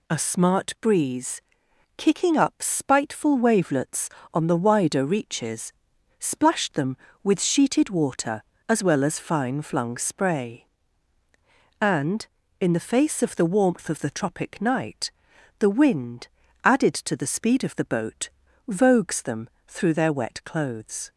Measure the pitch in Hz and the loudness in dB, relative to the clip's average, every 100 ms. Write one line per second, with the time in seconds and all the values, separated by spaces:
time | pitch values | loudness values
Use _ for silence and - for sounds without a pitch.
0 | _ 160 - - 180 190 - - 226 196 | _ -4 -2 2 2 2 -4 -4 2 2
1 | 135 127 127 - _ _ _ _ _ - | 2 -4 -8 -12 _ _ _ _ _ -2
2 | 320 302 359 302 165 _ - - - 277 | 0 2 2 4 2 _ -6 -6 2 2
3 | 277 - 302 277 240 214 165 135 - - | 2 -2 0 2 4 2 2 -2 -2 -8
4 | - - - 165 165 170 202 214 165 143 | -10 -14 -6 -2 2 2 4 4 2 0
5 | 135 208 - - 113 113 - _ _ _ | 0 -2 -4 -8 -8 -8 -12 _ _ _
6 | _ _ - - 311 330 - - 131 131 | _ _ -10 2 2 2 -4 -2 -4 -6
7 | - _ 196 196 - - 277 - 302 185 | -16 _ -2 0 0 2 2 2 0 0
8 | 143 - 123 110 _ _ - 220 185 147 | -2 -4 -8 -8 _ _ -2 0 2 2
9 | 143 - - 156 127 139 - 147 120 120 | 2 -2 -4 -2 -2 -4 -4 -4 -4 -6
10 | - - 190 151 120 117 _ _ _ _ | -8 -2 -2 -2 -6 -14 _ _ _ _
11 | _ _ _ _ _ _ _ _ 208 165 | _ _ _ _ _ _ _ _ 0 0
12 | 143 214 - _ _ _ 185 170 - 240 | 0 -4 -8 _ _ _ 0 0 0 0
13 | 302 - 220 - 170 208 190 175 - 151 | 0 0 -4 0 0 2 0 -2 -8 -6
14 | 143 - 202 - 165 - 220 247 110 - | -6 -6 -8 -6 -10 -4 -4 -2 -6 -10
15 | - _ _ _ _ _ 208 208 302 165 | -12 _ _ _ _ _ 0 4 4 4
16 | 120 120 - _ _ _ 196 269 196 - | -4 -12 -18 _ _ _ 2 4 2 0
17 | - 143 139 - 226 254 175 - 147 120 | -6 -6 -4 -2 0 0 -2 -4 -2 -2
18 | 110 _ - _ _ _ - 190 254 247 | -4 _ -16 _ _ _ -10 2 4 4
19 | 180 - - 110 113 _ _ - 170 160 | 2 -6 -6 -8 -8 _ _ -2 0 2
20 | 160 139 113 - - 165 139 113 107 - | 0 0 -6 -8 -8 -4 -4 -6 -10 -14
21 | - | -12